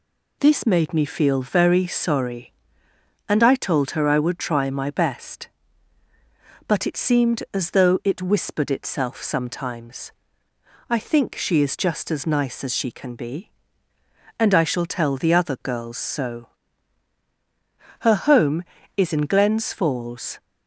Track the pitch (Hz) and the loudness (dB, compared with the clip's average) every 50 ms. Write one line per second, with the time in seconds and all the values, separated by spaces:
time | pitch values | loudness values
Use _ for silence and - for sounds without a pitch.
0 | _ _ _ _ _ _ _ _ - 294 302 - - 233 190 170 160 - - 160 | _ _ _ _ _ _ _ _ 4 4 4 4 2 2 2 2 2 2 2 0
1 | 147 - - - 156 139 135 131 127 - - 180 175 175 180 180 185 175 - - | 0 0 0 2 2 2 2 0 -2 0 2 4 4 4 4 2 0 -2 -6 -6
2 | - 180 151 135 127 123 120 120 - - _ _ _ _ _ _ _ _ _ _ | -2 -2 0 0 -2 -4 -6 -10 -12 -16 _ _ _ _ _ _ _ _ _ _
3 | _ _ _ _ _ - 208 214 233 240 269 - - - 170 147 139 - - 160 | _ _ _ _ _ -2 2 4 4 4 4 2 0 0 2 0 0 0 -2 -2
4 | 147 147 147 151 151 170 175 - - - 165 143 135 135 135 139 135 143 - - | 0 2 2 2 2 0 -2 -4 -4 -2 0 0 0 -2 -4 -4 -4 -4 -2 0
5 | 175 143 120 - - - - _ - _ _ _ _ _ _ _ _ _ _ _ | -2 -2 -2 -8 -16 -18 -16 _ -18 _ _ _ _ _ _ _ _ _ _ _
6 | _ _ _ _ _ _ _ _ _ - - - - - 214 185 - - - - | _ _ _ _ _ _ _ _ _ -20 -20 -20 -2 -2 -2 0 0 -6 -6 -6
7 | - - 247 240 240 233 233 - - _ - 196 175 - - 196 185 180 180 - | -2 2 2 2 4 2 0 -4 -6 _ -4 -4 -4 0 2 4 4 4 4 2
8 | _ 196 196 - 185 180 208 180 - - - - 143 - 143 - - - - 151 | _ -2 -2 -2 0 0 0 0 -2 -6 -4 -4 -2 -2 -2 -4 -4 -8 -4 -4
9 | 131 120 - - - - - 135 123 123 - - 139 127 120 117 117 120 120 - | -4 -4 -6 -10 -8 -6 -4 -4 -4 -6 -8 -8 -8 -8 -8 -8 -14 -16 -16 -18
10 | - - _ _ _ _ _ _ _ _ _ _ _ _ _ _ _ _ 240 220 | -18 -18 _ _ _ _ _ _ _ _ _ _ _ _ _ _ _ _ -4 -4
11 | - - - 302 247 - - - - - 185 151 143 135 - - - 180 156 - | 0 2 2 2 2 0 -4 -8 -4 0 2 2 2 2 0 -2 -2 -2 -2 -4
12 | - - 160 139 - 165 156 147 143 127 - - - 131 - - - 123 - - | -6 -4 -4 -2 0 0 0 0 0 -2 -6 -8 -6 -6 -6 -4 -6 -6 -8 -8
13 | - 123 120 113 120 117 123 165 214 _ _ _ _ _ _ _ _ _ _ _ | -12 -12 -10 -8 -8 -8 -8 -10 -10 _ _ _ _ _ _ _ _ _ _ _
14 | _ _ _ _ _ - _ - 226 208 190 170 165 - - 180 170 170 - - | _ _ _ _ _ -20 _ 0 2 4 4 4 2 2 -2 -4 -4 -4 -2 -2
15 | 165 143 139 127 143 160 165 175 185 - 135 - _ 139 123 117 117 117 117 - | 0 0 0 0 0 2 2 2 2 0 -6 -6 _ -4 -4 -4 -6 -8 -10 -10
16 | - - - - 135 123 120 120 117 _ _ _ _ _ _ _ _ _ _ _ | -10 -10 -6 -6 -6 -6 -6 -10 -14 _ _ _ _ _ _ _ _ _ _ _
17 | _ _ _ _ _ _ _ _ _ _ _ _ _ _ _ _ - - - _ | _ _ _ _ _ _ _ _ _ _ _ _ _ _ _ _ -20 -20 -20 _
18 | - 233 214 180 - 294 302 240 160 143 147 170 175 _ _ _ _ _ _ - | 2 2 2 4 4 4 6 6 6 2 0 -2 -6 _ _ _ _ _ _ -2
19 | 185 - - 151 151 143 - 196 202 214 220 220 - - - - 190 151 131 123 | 0 0 0 -2 0 2 2 2 4 2 2 0 -2 -6 -4 -2 -2 -2 0 -2
20 | 117 120 120 123 - - - - _ _ _ _ _ | -6 -8 -10 -10 -12 -14 -14 -16 _ _ _ _ _